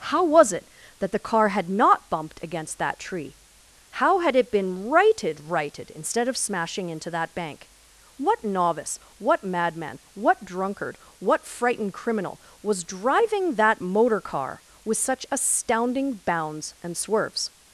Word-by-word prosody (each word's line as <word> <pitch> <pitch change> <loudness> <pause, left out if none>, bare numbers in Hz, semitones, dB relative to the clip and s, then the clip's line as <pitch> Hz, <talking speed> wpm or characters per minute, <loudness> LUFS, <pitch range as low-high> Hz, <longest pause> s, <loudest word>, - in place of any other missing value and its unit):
How 360 - +2
was 325 -1 +8
it - - -6 0.3
that 195 - -4
the 210 - -1
car 220 0 +3
had 200 -3 -2
not 290 - +5
bumped 160 -1 -6
against 165 -2 -7
that - - -2
tree? - - -9 0.5
How 370 - +4
had 315 -7 +2
it 250 -1 +4
been 195 0 -2
righted 350 - +4
righted, 150 -1 -5
instead 230 +11 -2
of 265 - -1
smashing 180 -3 -2
into 160 +1 -9
that 165 0 -4
bank? - - -9 0.5
What 420 +12 0
novice, 175 -7 -1 0.2
what 300 +8 +2
madman, 170 -4 -3 0.2
what 270 - +2
drunkard, 190 +1 -6 0.2
what - - +1
frightened 235 -5 -2
criminal 210 -9 -4 0.2
was 205 -3 -1
driving 340 - +1
that 220 0 +5
motor 215 +4 +2
car - - -7 0.2
with 220 0 0
such 260 +4 0
astounding 250 -2 +1
bounds 155 -3 -3
and 175 -1 -9
swerves? 215 +5 -1
205 Hz, 150 wpm, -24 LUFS, 175-255 Hz, 0.5 s, was